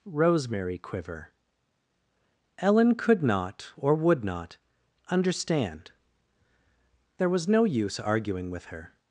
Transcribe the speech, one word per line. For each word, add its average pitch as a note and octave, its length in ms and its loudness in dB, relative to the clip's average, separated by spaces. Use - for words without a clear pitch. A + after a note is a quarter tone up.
Rosemary C3+ 720 0
quiver. E2+ 540 -10
Ellen A3+ 380 4
could A3+ 260 2
not, G2 560 -2
or C#3 160 2
would D#3 300 2
not, F2 340 -8
understand. D#3+ 840 -2
There F#3 120 0
was F3 180 0
no A3 180 4
use A2 340 -2
arguing G#2 500 -2
with F2+ 160 -10
her. E2 280 -16